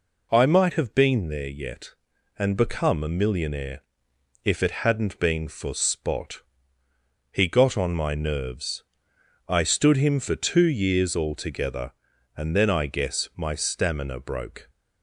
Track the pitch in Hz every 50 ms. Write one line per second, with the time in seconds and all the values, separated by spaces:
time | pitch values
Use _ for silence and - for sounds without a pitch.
0 | _ _ _ _ _ _ 113 117 127 143 165 185 190 175 - - 139 - _ 135
1 | 139 135 131 113 90 78 76 73 69 69 69 71 69 62 60 - - - _ _
2 | _ _ _ _ _ _ _ - 101 98 98 98 117 - - - 170 156 98 76
3 | 78 78 82 90 101 110 101 90 80 76 73 71 69 67 65 65 _ _ _ _
4 | _ _ _ _ _ _ _ _ _ 107 92 - - - - - - 117 110 110
5 | 110 98 - _ 85 82 80 80 80 76 - - - 71 67 - - - - _
6 | _ - 73 60 - _ - - _ _ _ _ _ _ _ _ _ _ _ _
7 | _ _ _ _ _ _ _ - 98 87 - 123 135 131 - 107 92 87 87 82
8 | 78 76 76 76 76 78 73 69 64 64 64 69 - - - - _ _ _ _
9 | _ _ _ _ _ _ _ _ _ - 90 87 85 - - - - 151 151 135
10 | 139 147 143 139 - - 82 - - - - 175 175 165 143 107 95 95 92 92
11 | 92 87 - 87 78 78 76 - - 82 69 - 69 67 65 64 62 65 _ _
12 | _ _ _ _ _ _ _ - 78 80 82 98 107 107 92 80 76 71 - 69
13 | 69 69 - - - - _ - 82 78 76 - - - - - 101 87 80 73
14 | 69 69 65 64 64 - 67 64 60 55 - - - _ _ _ _ _ _ _